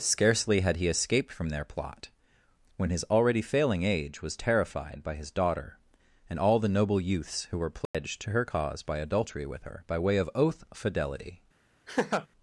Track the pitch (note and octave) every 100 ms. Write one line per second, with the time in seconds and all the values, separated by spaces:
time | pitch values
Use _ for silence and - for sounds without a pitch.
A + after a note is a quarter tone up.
0 | - - G#2+ A2+ - G2+ F#2+ E2+ F2 E2
1 | - A#2+ C#3+ - E2 D2+ D2+ - C#2 -
2 | - _ _ _ _ _ _ - F2+ F2
3 | - A2 A#2+ A#2 G#2+ C#3 D3 F2+ F#2+ F2
4 | D2 - D#2 - - A2+ F2 D2+ C#2+ -
5 | - D2+ D2 - F2 D2+ - - _ _
6 | _ _ - E2+ G2 A2+ G#2+ G2 G#2 G2
7 | F2+ F#2 D2 - - F2 D#2+ - - D#2+
8 | D2 - - A2 B2 E2+ D2 C2+ - D2+
9 | D2+ G2 A2+ - C#2 C2 - - - E2+
10 | F#2 G2+ F2 - D#3 - - - - E2+
11 | C#2+ C#2 - F2+ _ _ _ _ - -
12 | G3+ F3+ - _